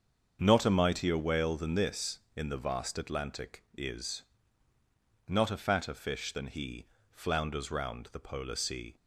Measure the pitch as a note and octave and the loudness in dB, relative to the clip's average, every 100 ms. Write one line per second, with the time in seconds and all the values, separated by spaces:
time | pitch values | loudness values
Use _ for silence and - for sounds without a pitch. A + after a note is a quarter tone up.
0 | _ _ _ _ F#2 A2+ A2+ F#2+ F2+ E2+ | _ _ _ _ 6 8 8 6 6 4
1 | F2+ E2 D#2 D#2+ D#2+ D#2 D#2 F2+ F#2+ - | 2 2 2 2 2 0 0 0 0 -2
2 | - - _ - D2+ C#2 C2 B1+ - - | -8 -8 _ -8 -6 -4 -2 -2 -4 -6
3 | D2+ D2+ C#2+ - B1+ - _ - C2+ A#1 | -4 -4 -4 -8 -12 -14 _ -8 -6 -6
4 | - - _ _ _ _ _ _ _ _ | -8 -10 _ _ _ _ _ _ _ _
5 | _ _ - G2 G#2+ G2 - G2 - - | _ _ -2 2 2 0 2 2 0 -6
6 | - C#2 - - C2+ D2+ C2 A#1 - _ | -4 -4 -4 -6 -6 -6 -8 -8 -16 _
7 | _ - F2+ D#2+ D#2 D2 C#2 D2+ C2 A#1+ | _ -8 0 0 0 -4 -4 -4 -4 -6
8 | A#1+ - - C#2 C2 A1+ - B1+ A#1 - | -12 -14 -10 -8 -6 -4 -4 -6 -10 -16